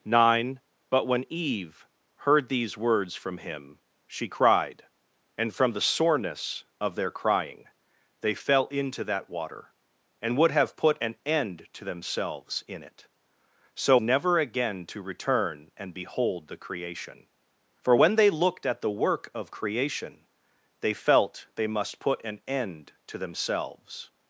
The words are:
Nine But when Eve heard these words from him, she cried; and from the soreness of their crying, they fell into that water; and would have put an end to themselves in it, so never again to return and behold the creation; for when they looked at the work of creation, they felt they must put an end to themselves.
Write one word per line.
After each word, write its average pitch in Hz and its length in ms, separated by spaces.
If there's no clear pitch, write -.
Nine 117 580
But 131 160
when 127 240
Eve 127 560
heard 143 320
these 120 280
words 107 380
from 90 220
him, 76 420
she - 200
cried; 92 580
and 113 160
from 123 200
the 101 80
soreness 131 840
of 98 160
their 95 160
crying, 87 540
they 107 120
fell 135 340
into 139 360
that 98 260
water; 80 440
and 117 200
would 156 100
have 139 260
put 156 260
an - 220
end 117 500
to - 120
themselves 87 840
in 90 140
it, - 240
so 131 260
never 147 400
again 113 480
to 104 140
return 92 760
and 95 160
behold 90 540
the 104 100
creation; 87 680
for 123 200
when 165 220
they 214 140
looked 170 340
at 123 160
the 110 100
work 151 440
of 107 160
creation, 113 760
they 107 140
felt - 640
they 110 120
must 107 320
put - 240
an 107 240
end 101 460
to - 120
themselves. 87 920